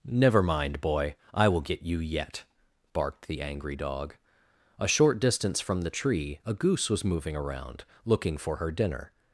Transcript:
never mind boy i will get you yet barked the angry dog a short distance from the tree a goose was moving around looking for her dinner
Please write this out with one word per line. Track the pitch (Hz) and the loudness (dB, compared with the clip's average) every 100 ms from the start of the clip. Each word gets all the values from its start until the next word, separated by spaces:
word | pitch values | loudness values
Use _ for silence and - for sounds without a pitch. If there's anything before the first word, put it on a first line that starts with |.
never | - 120 131 110 | -2 4 6 6
mind | 90 76 71 71 | 4 2 -2 -2
boy | 82 73 73 - - | 0 0 -2 -6 -8
i | - 107 | 4 4
will | 85 | 4
get | 71 85 | 0 -6
you | 87 85 | -2 -4
yet | 80 78 73 - - _ _ _ _ | -2 -4 -6 -12 -18 _ _ _ _
barked | 85 69 - - | -2 -2 -4 -8
the | 76 | -6
angry | 73 71 73 | -6 -6 -8
dog | 71 71 67 73 - _ _ _ _ _ - | -6 -4 -4 -8 -10 _ _ _ _ _ -4
a | 101 | 0
short | - 151 117 | 6 6 6
distance | 123 - 101 - | 0 2 -2 -2
from | - 92 | -2 -2
the | 82 | -2
tree | - 139 92 71 73 | -2 -2 0 -2 -8
a | 107 | -8
goose | 107 - - - | -2 0 0 0
was | 110 | 0
moving | 104 82 80 | 2 0 -2
around | 76 71 65 65 - - - | -4 -4 -6 -10 -14 -18 -12
looking | 113 110 90 76 | 0 0 0 -4
for | - 76 | -6 -4
her | 82 | -4
dinner | 80 101 65 67 _ _ | 0 -2 -2 -10 _ _